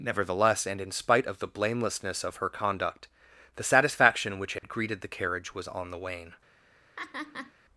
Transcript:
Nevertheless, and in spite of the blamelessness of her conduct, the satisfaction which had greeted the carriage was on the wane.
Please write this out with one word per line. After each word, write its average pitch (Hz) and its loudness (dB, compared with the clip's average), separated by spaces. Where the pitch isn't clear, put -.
Nevertheless, 101 2
and 98 -6
in 95 -8
spite - 2
of 101 -8
the - -6
blamelessness 104 -2
of 90 -6
her 95 -4
conduct, 95 -2
the 110 -8
satisfaction 123 6
which 98 -4
had - -10
greeted 110 -2
the - -8
carriage 90 -4
was 90 -8
on 90 -8
the 87 -10
wane. 87 -10